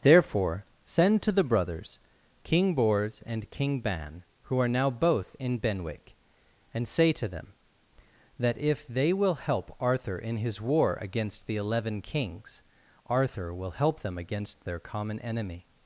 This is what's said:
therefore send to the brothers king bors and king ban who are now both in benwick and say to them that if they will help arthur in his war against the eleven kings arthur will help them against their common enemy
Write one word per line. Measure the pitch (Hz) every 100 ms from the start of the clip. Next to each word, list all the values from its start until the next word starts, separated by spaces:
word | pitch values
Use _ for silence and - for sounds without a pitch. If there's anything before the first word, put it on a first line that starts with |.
therefore | 135 175 - 104 90 87 - _
send | - - 185 214
to | -
the | 196
brothers | 143 110 87 82 - - _ _ _ _
king | - 165 190
bors | 147 113 104 107 -
and | - 113 104
king | - 139 139
ban | 107 87 73 82 - _
who | - 127
are | 120
now | 123 135
both | 120 170 123 92 -
in | 127 123
benwick | 110 98 85 73 - - _ _ _ _ _
and | 117
say | 120 - 165
to | 156 104
them | 90 - - _ _ _ - _ _ _ -
that | 120 117
if | 147 147
they | - 117 151
will | 190 196
help | 160 - 110 - -
arthur | 123 127 - 92
in | 113
his | 113 113 101
war | 110 156 117 -
against | 98 117 107 - -
the |
eleven | 107 104 117 110 107
kings | - 151 104 90 - - _ _ _ _
arthur | - 127 131 - 87
will | 87 92
help | - 147 156
them | 98 87
against | 85 101 104 -
their | - 85
common | - 107 107 107
enemy | 117 113 101 85 _ _